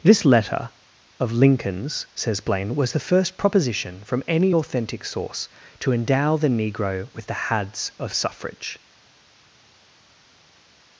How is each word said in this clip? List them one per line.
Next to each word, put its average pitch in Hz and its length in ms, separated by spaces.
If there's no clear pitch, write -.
This 202 220
letter 120 460
of 113 120
Lincoln's, 120 840
says 104 240
Blaine, 101 340
was 139 180
the - 80
first 180 380
proposition 120 640
from 123 280
any 175 260
authentic 123 500
source - 460
to - 120
endow 135 460
the 147 120
Negro 104 680
with - 140
the - 180
hads 104 520
of - 160
suffrage. - 680